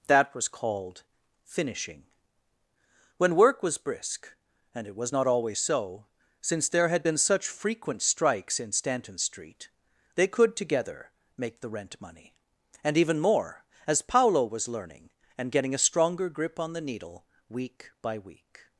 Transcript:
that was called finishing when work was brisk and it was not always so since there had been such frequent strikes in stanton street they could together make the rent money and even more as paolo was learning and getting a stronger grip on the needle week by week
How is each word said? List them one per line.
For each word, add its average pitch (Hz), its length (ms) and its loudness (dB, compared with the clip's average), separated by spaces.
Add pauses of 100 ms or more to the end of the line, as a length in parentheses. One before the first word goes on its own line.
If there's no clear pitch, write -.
that 139 280 6
was 123 120 -4
called 98 560 -6 (400)
finishing 95 600 -6 (1120)
when 180 180 4
work 233 260 6
was 170 160 -2
brisk - 580 -8 (380)
and 113 140 -8
it 101 80 -14
was 120 180 -4
not 135 160 2
always 117 320 0
so 107 460 -4 (360)
since 160 280 -2
there 170 200 2
had 175 160 0
been 160 160 0
such 190 300 2
frequent 202 540 -6
strikes - 580 0
in 110 120 -8
stanton 120 460 -4
street - 520 -10 (460)
they 185 120 4
could 226 280 4
together 131 560 -4 (260)
make 117 220 -6
the 131 80 -8
rent 104 320 -10
money 85 340 -18 (480)
and 151 140 0
even 160 240 4
more 151 440 0 (220)
as 151 140 2
paolo 208 460 4
was 110 220 -6
learning 90 420 -10 (260)
and 127 160 -6
getting 135 220 2
a 135 120 0
stronger 175 440 2
grip 160 280 -6
on 165 140 -6
the 165 80 -8
needle 101 460 -10 (240)
week 123 400 -8 (100)
by 110 180 -4
week - 480 -20 (140)